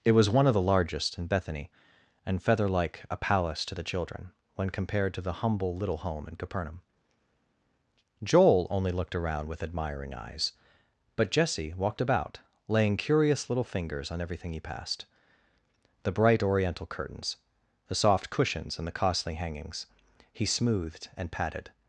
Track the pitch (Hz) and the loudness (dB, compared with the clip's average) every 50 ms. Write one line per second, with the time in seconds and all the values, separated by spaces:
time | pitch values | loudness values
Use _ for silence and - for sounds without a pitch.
0 | _ 113 110 113 107 104 104 135 143 139 113 101 90 95 98 95 87 78 76 71 | _ 6 6 6 6 6 6 6 6 6 6 4 4 6 4 4 4 2 -2 -4
1 | - - - - 87 85 98 92 - - 78 73 69 - _ _ _ _ _ _ | -4 -6 -4 -6 -2 0 0 0 0 -2 -6 -6 -8 -10 _ _ _ _ _ _
2 | _ _ _ _ _ 95 95 90 - - 113 107 104 98 95 90 85 78 - - | _ _ _ _ _ -2 -2 0 2 2 2 4 2 2 2 2 0 0 -4 -10
3 | - _ - - - - 101 95 87 82 78 - - - - 87 85 - - 90 | -10 _ -8 -6 0 2 2 2 2 0 -4 -6 -8 -6 -6 -8 -6 -4 -4 -4
4 | 82 - - - 92 92 _ _ _ _ _ - 95 95 - - 92 - - 101 | -4 -4 -8 -12 -14 -14 _ _ _ _ _ -4 -4 -4 -2 -4 -4 -2 0 0
5 | 98 95 - - 90 92 87 - - 113 110 98 98 90 87 90 104 95 80 76 | 0 -2 -2 -4 -6 -6 -6 -2 0 0 0 0 0 -2 -2 -2 -2 -2 -2 -4
6 | 90 87 78 76 76 - - - 92 - - 95 85 76 80 87 _ _ _ _ | -4 -6 -6 -6 -8 -10 -10 -10 -10 -6 -6 -6 -6 -6 -10 -14 _ _ _ _
7 | _ _ _ _ _ _ _ _ _ _ _ _ _ _ _ _ _ _ _ _ | _ _ _ _ _ _ _ _ _ _ _ _ _ _ _ _ _ _ _ _
8 | _ _ _ _ 107 98 147 175 190 170 110 92 87 - 101 98 95 92 90 90 | _ _ _ _ -2 4 6 8 8 8 6 4 2 0 -2 0 0 0 0 -2
9 | 85 - - 90 85 82 78 76 76 78 80 - 82 80 85 82 80 76 71 69 | -2 -2 -4 -4 -2 -2 -2 -4 -4 -6 -6 -8 -8 -6 -4 -4 -4 -4 -6 -6
10 | 69 69 65 58 55 57 - - - - _ _ _ _ _ _ _ _ _ _ | -8 -10 -10 -12 -12 -12 -8 -6 -6 -6 _ _ _ _ _ _ _ _ _ _
11 | _ _ _ - 113 98 - 147 165 156 - - 80 78 85 92 95 104 101 - | _ _ _ 0 0 2 2 0 2 0 -2 -4 -6 -6 -2 -2 -2 -2 0 0
12 | 127 123 127 92 71 - - - _ _ _ _ _ - 107 110 110 104 101 92 | 0 2 2 0 0 -4 -10 -18 _ _ _ _ _ 2 4 4 4 4 2 0
13 | - - 151 156 151 151 143 - - - 123 127 117 - - 98 85 80 78 71 | 0 2 4 4 4 4 2 0 -2 -2 -2 -2 -2 -2 -4 -4 -4 -4 -6 -6
14 | 71 - 80 85 87 82 87 - - 87 80 78 - - 67 - - - - - | -6 -6 -4 -6 -4 -4 -6 -8 -6 -8 -8 -6 -8 -8 -10 -10 -8 -8 -10 -10
15 | - _ _ _ _ _ _ _ _ _ _ _ _ _ _ _ _ _ _ _ | -10 _ _ _ _ _ _ _ _ _ _ _ _ _ _ _ _ _ _ _
16 | _ 101 92 101 110 113 117 110 107 98 98 98 95 90 85 - - - - - | _ -4 2 4 6 6 6 4 4 2 2 2 2 0 -2 -4 -8 -10 -8 -8
17 | - - - - - - - _ _ _ _ _ _ _ _ _ _ _ - - | -8 -8 -8 -8 -8 -10 -10 _ _ _ _ _ _ _ _ _ _ _ -2 4
18 | - 107 98 90 - - - - 135 - - 80 78 78 - - 80 85 - - | 4 6 4 4 0 -4 0 0 0 0 0 -6 -6 -8 -8 -6 -6 -8 -4 0
19 | 98 92 87 - - - 82 80 87 82 76 73 76 76 - - - _ _ _ | 0 0 0 0 -4 -6 -6 -4 -6 -6 -6 -8 -10 -10 -12 -12 -14 _ _ _
20 | _ _ _ _ - _ _ - 110 - - - 117 120 110 98 82 80 - - | _ _ _ _ -20 _ _ -4 -2 -2 0 0 2 2 2 2 0 -4 -8 -12
21 | - - - - 92 80 - - 87 78 - - - - _ _ _ | -20 -16 -10 -8 -8 -8 -4 -4 -4 -4 -4 -8 -12 -14 _ _ _